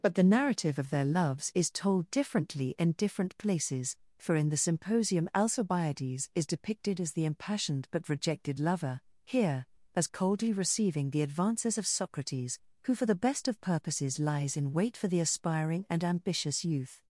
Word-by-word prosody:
But 200 -4 +3
the 185 - +6
narrative 200 - +5
of 135 -1 -3
their 140 -1 +1
loves 150 -2 +1
is 175 -4 +3
told 185 -2 +1
differently 165 - -1
in 170 -1 +4
different 195 +1 -2
places; 140 -10 -1 0.2
for 170 - 0
in 150 -1 +3
the 150 - -1
Symposium 180 +2 +2
Alcibiades 170 - 0
is 170 -4 0
depicted 200 +3 -3
as 165 -4 -2
the 160 0 0
impassioned 155 - -2
but 170 -1 -4
rejected 145 -1 -2
lover; 150 -5 -1 0.2
here, 170 - +1 0.3
as 175 -4 +2
coldly 205 +4 +1
receiving 180 -6 +1
the 150 +2 0
advances 205 +10 +1
of 215 -4 -3
Socrates, 135 -10 -1 0.3
who, 260 - +2
for 250 - -1
the 215 -7 +2
best 260 +4 +1
of 245 -5 -2
purposes, 150 -5 -1
lies 145 -2 0
in 140 -2 -1
wait 210 +10 0
for 210 - -2
the 180 -2 +2
aspiring 165 +2 0
and 170 0 0
ambitious 175 -4 0
youth. 135 -8 -3
170 Hz, 170 wpm, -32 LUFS, 145-195 Hz, 0.3 s, the